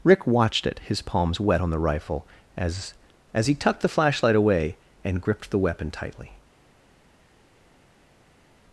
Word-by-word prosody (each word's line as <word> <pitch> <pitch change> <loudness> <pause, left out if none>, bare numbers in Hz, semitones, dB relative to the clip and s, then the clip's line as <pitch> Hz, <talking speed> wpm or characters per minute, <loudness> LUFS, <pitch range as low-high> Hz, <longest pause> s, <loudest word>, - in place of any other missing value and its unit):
Rick 190 +3 +7
watched 120 -3 +3
it, - - -3
his - - -4
palms 85 0 -1
wet 100 -4 +2
on 90 -2 -1
the 80 - -2
rifle 80 0 -2 0.3
as 90 +2 -5 0.4
as 110 0 +1
he 145 - +4
tucked 140 - 0
the 190 - +2
flashlight 145 -9 +3
away 100 -8 +3 0.3
and 90 -2 -3
gripped 105 +2 -3
the 105 - +1
weapon 85 -4 -2
tightly. - - -12
100 Hz, 145 wpm, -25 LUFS, 85-115 Hz, 0.4 s, Rick